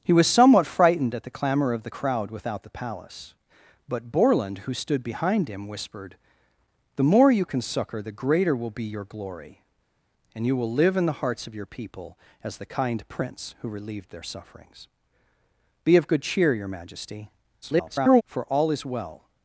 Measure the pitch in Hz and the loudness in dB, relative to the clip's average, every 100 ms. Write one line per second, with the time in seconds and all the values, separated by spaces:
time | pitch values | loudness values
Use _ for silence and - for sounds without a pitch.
0 | - 170 165 - 262 220 151 - 170 170 | 4 4 6 8 8 8 4 4 4 6
1 | 127 117 - - 139 139 139 117 110 - | -2 -4 -10 -6 -2 0 0 -2 -6 -6
2 | 139 120 104 107 117 104 - - 120 95 | -4 -2 -4 -8 -8 -8 -12 -12 -10 -10
3 | 87 - - _ _ _ _ _ - 123 | -14 -18 -20 _ _ _ _ _ -8 -8
4 | 120 143 247 190 98 101 117 123 - 143 | -2 2 4 4 0 -8 -8 -8 -2 -4
5 | 120 110 170 214 135 98 101 104 - 104 | -4 -4 0 0 -2 -6 -10 -12 -12 -14
6 | 98 - _ _ _ _ _ _ _ - | -16 -18 _ _ _ _ _ _ _ 0
7 | 139 208 269 220 185 131 - - 110 110 | 4 6 6 4 0 -4 -4 -6 -4 -8
8 | 104 104 131 165 185 127 117 107 107 104 | -10 -6 0 2 2 -2 -4 -8 -8 -8
9 | 101 107 98 87 73 - _ _ _ _ | -10 -10 -10 -10 -14 -20 _ _ _ _
10 | _ _ _ 110 120 131 117 120 175 190 | _ _ _ -4 -2 0 0 2 2 2
11 | 170 135 131 117 - 107 98 - 107 - | -2 -2 -4 -4 -10 -12 -12 -12 -12 -12
12 | 85 - _ _ 110 - 101 - 127 117 | -16 -16 _ _ -12 -10 -8 -4 -2 -4
13 | - - 127 - - - 120 104 104 104 | -6 -8 -8 -8 -16 -12 -10 -8 -10 -12
14 | 92 85 - 95 - - - - - _ | -12 -16 -14 -14 -16 -20 -20 -20 -20 _
15 | _ _ _ _ _ _ _ _ - 175 | _ _ _ _ _ _ _ _ 4 4
16 | 151 151 - - 165 113 101 92 85 95 | 4 -2 -2 0 2 0 -4 -10 -12 -16
17 | - 104 107 _ _ _ - 160 - - | -14 -14 -16 _ _ _ -2 -2 -2 0
18 | 131 127 - 135 - 135 160 147 135 123 | 4 4 4 -8 -2 0 0 -2 -4 -6
19 | 87 76 _ _ | -6 -12 _ _